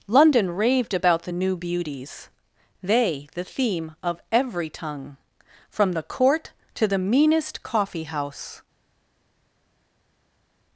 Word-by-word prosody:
London 250 - +6
raved 230 +4 +1
about 175 -2 +3
the 180 - -7
new 185 +2 -1
beauties; 170 -6 -6 0.5
they 185 - +1
the 175 - -3
theme 180 -8 -3
of 175 -1 -3
every 225 -9 +1
tongue, 145 -3 -9 0.5
from 205 -3 +1
the 165 -3 -3
Court 275 - +1 0.2
to 220 - +3
the 195 -1 0
meanest 295 +11 +2
coffee 200 -7 -2
house. 145 -3 -7
185 Hz, 110 wpm, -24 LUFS, 165-235 Hz, 0.5 s, London